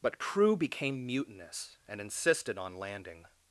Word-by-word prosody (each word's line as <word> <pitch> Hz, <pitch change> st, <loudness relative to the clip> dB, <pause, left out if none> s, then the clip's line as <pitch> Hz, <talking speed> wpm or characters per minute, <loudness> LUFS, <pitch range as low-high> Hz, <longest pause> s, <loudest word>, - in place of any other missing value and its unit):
But -, -, 0 dB
crew 210 Hz, +2 st, +5 dB
became 135 Hz, -6 st, -1 dB
mutinous, 115 Hz, -9 st, -5 dB
and 105 Hz, 0 st, -8 dB
insisted 110 Hz, +11 st, +2 dB
on 95 Hz, 0 st, -8 dB
landing. 95 Hz, -3 st, -10 dB
105 Hz, 135 wpm, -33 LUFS, 95-140 Hz, -, crew